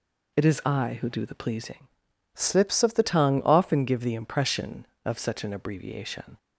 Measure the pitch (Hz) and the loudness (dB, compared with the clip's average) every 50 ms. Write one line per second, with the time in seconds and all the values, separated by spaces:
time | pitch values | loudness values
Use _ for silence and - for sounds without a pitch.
0 | _ _ _ _ _ _ _ - 147 156 151 - - 143 143 135 127 117 120 113 | _ _ _ _ _ _ _ 4 4 4 2 4 0 0 0 2 0 -2 -4 -4
1 | - 117 - 113 110 - - _ - 131 113 110 - - - - - _ _ _ | -4 -4 -4 -4 -6 -6 -10 _ -6 -4 -4 -4 -8 -10 -16 -16 -20 _ _ _
2 | _ _ _ _ _ _ _ - - - - 185 202 196 - - - 220 - - | _ _ _ _ _ _ _ -4 -4 2 2 2 2 2 2 2 2 2 2 0
3 | 220 - - 165 147 139 139 139 - - 147 170 190 - - 143 135 120 131 117 | 0 4 4 4 4 6 4 4 4 6 6 6 6 4 0 0 2 0 -2 -2
4 | 120 123 113 113 110 - - 147 135 - - - - 107 - - 107 _ _ _ | -2 -4 -4 -4 -8 -4 -2 -2 0 0 -2 -4 -6 -8 -10 -14 -16 _ _ _
5 | _ 113 117 - - 120 110 - - 104 101 95 _ 104 101 90 - 107 110 107 | _ -6 -6 -4 -4 -4 -4 -4 -6 -6 -8 -6 _ -8 -8 -8 -10 -10 -10 -10
6 | 98 - - - - - - _ _ _ _ | -10 -10 -10 -10 -12 -14 -18 _ _ _ _